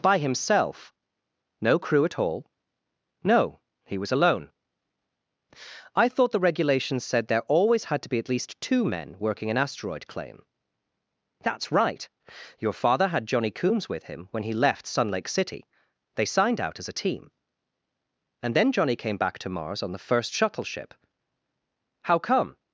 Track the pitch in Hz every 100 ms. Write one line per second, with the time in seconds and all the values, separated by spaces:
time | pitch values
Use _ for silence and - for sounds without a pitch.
0 | 185 196 143 127 - 202 87 - - _
1 | _ _ _ _ _ _ 113 160 - 147
2 | 160 - 92 87 - _ _ _ _ _
3 | _ _ 185 226 90 - _ _ _ 98
4 | 101 131 170 110 71 _ _ _ _ _
5 | _ _ _ _ _ - - - - -
6 | 240 - 247 202 180 160 151 135 - 127
7 | - 120 113 113 - 156 208 233 - 147
8 | - 117 113 123 - - - 254 190 87
9 | 69 98 107 104 110 117 139 - 101 78
10 | - 92 67 52 _ _ _ _ _ _
11 | _ _ _ _ 117 113 - 160 208 82
12 | - _ - - - _ 107 - 120 135
13 | 190 160 110 123 110 - 175 226 - 82
14 | - 73 90 113 107 110 135 - - -
15 | 113 95 - - 185 - _ _ _ _
16 | _ - 107 - 214 233 85 - 87 -
17 | 196 110 - _ _ _ _ _ _ _
18 | _ _ _ _ 123 123 247 247 151 120
19 | 113 101 95 - 98 90 78 101 95 95
20 | - 120 113 - 220 - - - - -
21 | _ _ _ _ _ _ _ _ _ _
22 | - 170 - 254 95 - _